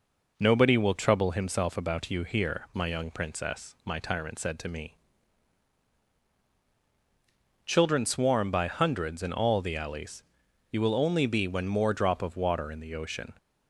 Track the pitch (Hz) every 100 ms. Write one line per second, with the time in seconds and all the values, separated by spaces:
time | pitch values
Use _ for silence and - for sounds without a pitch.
0 | _ _ _ _ 107 117 127 120 104 95
1 | - 101 92 101 95 - 87 - 87 82
2 | - 92 85 113 85 - - 95 85 82
3 | 82 - 80 - 80 - - - - 80
4 | - 87 78 - 87 82 87 82 78 _
5 | _ _ _ _ _ _ _ _ _ _
6 | _ _ _ _ _ _ _ _ _ _
7 | _ _ _ _ _ _ - - 170 147
8 | 113 - 131 120 101 92 87 - 165 107
9 | 80 82 90 85 113 107 90 80 76 76
10 | - - _ _ _ _ _ 110 110 110
11 | 156 170 131 110 95 92 92 104 107 104
12 | 98 90 87 92 90 82 76 78 80 80
13 | 80 - - - _ _